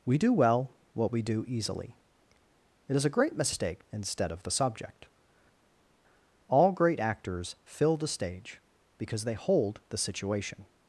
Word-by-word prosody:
We 125 +3 +3
do 235 +10 +5
well 125 - +4 0.2
what 115 -1 0
we 115 -1 0
do 110 0 -2
easily. 115 -4 -5 0.9
It 135 - -1
is 140 +1 +3
a - - +5
great 260 - +2
mistake - - -1
instead 100 -5 -3
of 80 +3 -11
the 90 - -8
subject. 125 +1 -2 1.4
All 185 +3 +7
great 170 -4 +3
actors 105 -5 -4
"fill 160 +2 +2
the 155 0 -3
stage" 90 -9 -6 0.3
because 110 -1 -5
they 115 -2 -2
hold 105 - +1
the - - -5
situation. 100 0 -3
115 Hz, 150 wpm, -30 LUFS, 105-150 Hz, 1.4 s, All